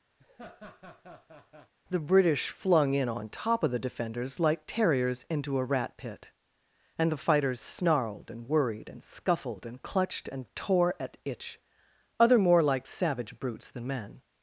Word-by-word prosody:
The 180 -1 0
British 170 -3 +4
flung 160 -7 +3
in 140 -2 +1
on 115 -2 -5
top 230 - -1
of - - +3
the 125 - -1
defenders 120 +2 -5
like 155 -1 +2
terriers 130 - +1
into 145 -4 -2
a 130 - 0
rat 130 -1 -1
pit, - - -12 0.6
and 165 0 +2
the 155 - -2
fighters 135 -3 +2
snarled 145 - -1
and 115 +1 -11
worried 130 -8 0
and - - -14
scuffled - - -3
and 120 +2 -11
clutched 185 -1 -2
and 130 -6 -9
tore 180 -2 +2
at - - -8
itch - - -7 0.6
other 235 +1 +8
more 175 -6 +6
like 135 -3 +1
savage 135 - -2
brutes 120 -4 -6
than 120 -1 -9
men. 130 -6 -7
140 Hz, 150 wpm, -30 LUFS, 125-170 Hz, 0.6 s, other